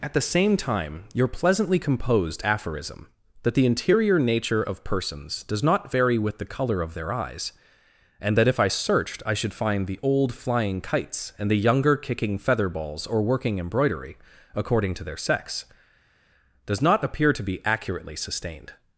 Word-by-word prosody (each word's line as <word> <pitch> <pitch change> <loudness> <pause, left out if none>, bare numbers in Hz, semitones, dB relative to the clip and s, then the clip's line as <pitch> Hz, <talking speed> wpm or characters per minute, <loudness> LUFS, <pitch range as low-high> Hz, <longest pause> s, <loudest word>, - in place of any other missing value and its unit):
At 150 0 -7
the 150 - +4
same 195 +7 +4
time 90 - -4
your 125 +1 +3
pleasantly 185 - +2
composed 120 - 0
aphorism 95 -8 -3 0.3
that 120 - +1
the 135 -2 +5
interior 185 - +4
nature 115 -4 +2
of 100 -3 -6
persons 70 0 -5
does 105 0 -3
not 155 -2 +2
vary 125 -2 +4
with 105 -1 -2
the - - -9
colour 110 -9 -1
of 80 0 -6
their - - -5
eyes, - - -5 0.7
and 105 +2 0
that 115 +1 +6
if 130 - +3
I - - +5
searched - - 0
I 110 - +1
should 105 0 -2
find 105 -4 -1
the 95 - -6
old 135 -2 +2
flying 115 -7 -1
kites - - -4
and 105 +1 -1
the - - +5
younger 135 +7 +4
kicking 120 -8 -3
feather 105 -3 +1
balls 80 -1 -6
or 110 -2 0
working 120 -2 0
embroidery, 85 -1 -1 0.4
according 110 -7 0
to - - -10
their - - -9
sex, - - -2 1.0
does 100 +4 -2
not 190 +8 +5
appear 150 -1 +3
to 125 - -6
be 95 -2 -5
accurately - - -2
sustained. 80 -3 -6
115 Hz, 175 wpm, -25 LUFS, 100-135 Hz, 1.0 s, that